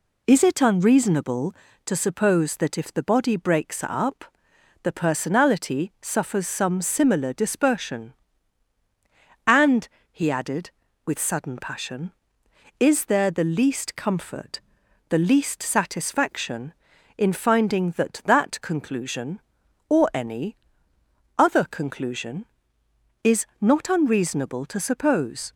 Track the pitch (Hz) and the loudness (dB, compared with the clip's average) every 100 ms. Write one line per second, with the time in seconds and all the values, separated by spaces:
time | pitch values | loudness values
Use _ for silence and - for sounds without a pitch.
0 | _ _ - 262 370 - 247 190 202 262 | _ _ 4 6 6 4 2 4 6 6
1 | 233 151 131 123 143 - _ _ - 175 | 6 2 0 -4 -4 -8 _ _ -6 -2
2 | 196 - 214 180 156 - 160 - - - | -2 0 2 2 0 -2 -2 -2 -6 -6
3 | 147 240 247 208 - 160 - - - 120 | 0 2 2 -2 0 0 -2 -10 -6 -2
4 | 226 - - _ _ _ _ _ 175 - | -4 -4 -20 _ _ _ _ _ -6 -2
5 | 170 151 - 214 285 202 - 135 180 _ | -2 -2 0 2 2 2 -2 -4 -4 _
6 | - 226 - 202 180 - 190 185 175 - | -4 -4 -2 -4 -4 -2 -2 -2 -4 2
7 | 285 170 135 131 220 - 269 233 - 123 | 2 2 -2 -4 -4 0 0 0 -6 -12
8 | 113 _ _ _ _ _ _ _ _ _ | -12 _ _ _ _ _ _ _ _ _
9 | _ _ _ _ - 254 294 247 - _ | _ _ _ _ 2 4 4 2 -2 _
10 | _ - 156 131 131 139 - _ _ _ | _ -4 -2 -2 -4 -8 -8 _ _ _
11 | - 151 - 156 - 123 - - - 127 | -6 -4 -4 -4 -6 -10 -10 -12 -10 -10
12 | 180 _ _ _ _ _ _ _ 262 294 | -10 _ _ _ _ _ _ _ 2 2
13 | - 202 196 170 165 165 269 269 - - | 0 0 0 0 0 2 2 0 -10 -6
14 | 214 180 - - - - _ _ _ _ | -4 -4 -6 -14 -12 -16 _ _ _ _
15 | _ 165 175 277 - - - 220 175 175 | _ 0 4 2 2 -8 -2 -2 -2 -6
16 | - - 190 - - 117 135 _ _ _ | -4 -4 -4 -6 -10 -8 -10 _ _ _
17 | _ - 196 180 233 226 214 196 180 170 | _ -2 -2 0 2 2 2 0 -2 -2
18 | 156 - - 262 - - - 156 - 131 | -6 -6 2 2 2 -12 -6 -6 -4 -8
19 | 127 131 123 196 _ _ _ _ _ 311 | -6 -8 -8 -10 _ _ _ _ _ 2
20 | 311 135 117 113 175 - _ _ _ _ | 2 0 -6 -6 -8 -10 _ _ _ _
21 | _ _ _ - 330 - 185 - 143 - | _ _ _ 2 2 4 -2 -6 -8 -6
22 | 127 123 117 147 233 _ _ _ _ _ | -8 -8 -10 -12 -14 _ _ _ _ _
23 | _ _ 226 226 - _ 208 294 - 370 | _ _ 2 2 -2 _ 2 2 2 2
24 | 277 220 170 151 131 127 143 208 - 247 | 4 2 0 -2 -4 -6 -8 -8 -6 -2
25 | 302 226 120 135 - | 2 0 -2 -8 -14